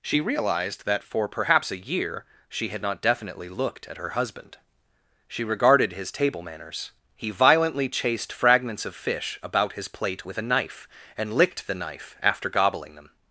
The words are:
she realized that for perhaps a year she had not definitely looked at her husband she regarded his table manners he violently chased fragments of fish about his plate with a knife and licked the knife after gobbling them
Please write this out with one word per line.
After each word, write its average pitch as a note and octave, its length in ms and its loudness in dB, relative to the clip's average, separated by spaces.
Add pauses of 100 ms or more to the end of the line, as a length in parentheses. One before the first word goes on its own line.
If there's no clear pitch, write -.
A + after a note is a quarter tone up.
she - 180 0
realized G#2 640 -2
that G2+ 180 0
for A2 240 -2
perhaps D3 440 2
a F#2+ 60 -6
year G2 480 -6 (240)
she A2 200 -6
had G2 140 -6
not G2+ 200 -4
definitely F#2+ 480 0
looked A2 380 -4
at - 100 -12
her F2 120 -6
husband - 480 -6 (720)
she - 160 -6
regarded A2+ 500 6
his F#2+ 180 -8
table C3+ 300 0
manners D#2+ 500 -12 (240)
he A2 140 -6
violently C#3 600 4
chased - 420 -2
fragments B2 540 2
of F#2 100 -6
fish - 480 -4
about G2+ 300 0
his G2 140 -8
plate - 380 -6
with F#2+ 140 -6
a G#2+ 60 -4
knife B2 440 -2 (300)
and G#2+ 160 -2
licked E3+ 340 4
the F#2+ 80 -4
knife E2 460 -10
after G2 280 2
gobbling F#2 460 0
them D2 160 -20 (200)